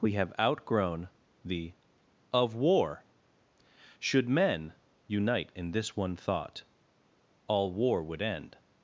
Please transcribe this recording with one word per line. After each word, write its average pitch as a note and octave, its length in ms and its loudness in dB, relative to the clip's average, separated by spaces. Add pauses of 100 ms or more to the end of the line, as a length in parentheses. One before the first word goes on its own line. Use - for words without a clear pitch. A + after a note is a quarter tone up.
We G#2+ 120 2
have F#2+ 260 0
outgrown G#2 680 0 (360)
the E2+ 280 -6 (600)
of B2 220 2
war! A#2+ 500 0 (920)
Should B2 320 2
men B2+ 420 2 (360)
Unite G#2 460 0
in F2 180 -6
this G#2+ 220 -2
one F#2 220 -2
thought, - 480 -4 (840)
all G2 260 2
war G#2+ 280 2
would D#2+ 200 -6
end. G2+ 340 -6 (280)